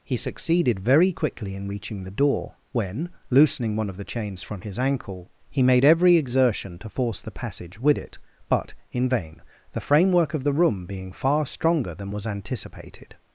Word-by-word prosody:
He 130 - -2
succeeded 165 - +1
very 140 - +4
quickly 120 - -4
in 100 0 -7
reaching 100 0 -6
the 95 - -9
door, 140 +8 0
when, 120 - -3 0.2
loosening 125 -5 +4
one 110 -2 -2
of 95 - -9
the 100 - -7
chains 105 -6 -4
from 105 -4 -7
his 105 +2 -6
ankle, 125 -9 -3 0.2
he 135 - -1
made 125 0 +5
every 170 +4 +7
exertion 125 - +1
to 110 - -10
force 115 - -2
the - - -9
passage 90 +5 -6
with 145 +2 +4
it, - - -10 0.3
but - - -1 0.2
in 125 +1 0
vain, 85 -11 -3 0.3
the - - -4
framework 170 +1 +3
of 140 -3 -2
the 145 - +2
room 110 - +1
being 95 -1 -8
far 145 +6 0
stronger 155 - +2
than 100 +2 -8
was 105 0 -2
anticipated. 100 +1 -5
120 Hz, 185 wpm, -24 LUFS, 100-145 Hz, 0.3 s, every